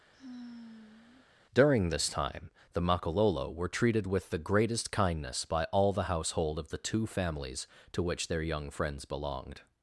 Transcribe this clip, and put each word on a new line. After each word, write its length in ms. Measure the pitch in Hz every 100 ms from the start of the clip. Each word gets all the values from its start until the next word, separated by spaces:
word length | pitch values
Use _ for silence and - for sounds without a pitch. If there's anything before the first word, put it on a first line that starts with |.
| _ _ 262 247 240 233 226 220 220 - - - _ _ _
During 340 | 120 147 127 87
this 200 | 76 -
time, 420 | - 71 - 76 _ _
the 80 | -
Makololo 720 | 87 87 85 85 107 76 67
were 160 | 80 90
treated 380 | - 120 110 95
with 240 | 95 -
the 80 | 90
greatest 520 | 78 101 110 113 -
kindness 540 | - 95 80 67 -
by 200 | - 82
all 280 | 80 98 98
the 120 | 98
household 540 | 92 85 80 - 78 80
of 100 | 76
the 80 | 87
two 300 | - 110 113
families 600 | - 87 73 67 64 - - -
to 100 | -
which 260 | 87 78 -
their 140 | 82
young 280 | 80 76 71
friends 340 | - 78 71
belonged. 580 | - 69 73 65 - - - _